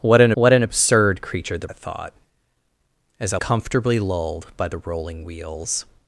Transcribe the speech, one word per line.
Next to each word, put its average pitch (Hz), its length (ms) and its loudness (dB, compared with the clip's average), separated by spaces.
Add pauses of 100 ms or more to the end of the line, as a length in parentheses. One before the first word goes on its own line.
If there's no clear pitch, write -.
What 117 180 6
an 120 140 8
what 120 180 4
an 127 120 6
absurd 107 600 2
creature 87 360 -8
the 85 120 -10
I - 20 -14
thought, 82 420 -12 (1040)
as 101 120 -4
I 98 60 -2
comfortably 117 640 -2
lulled 85 480 -4 (100)
by 90 120 -2
the 87 100 -8
rolling 82 440 -8
wheels. 82 640 -10 (220)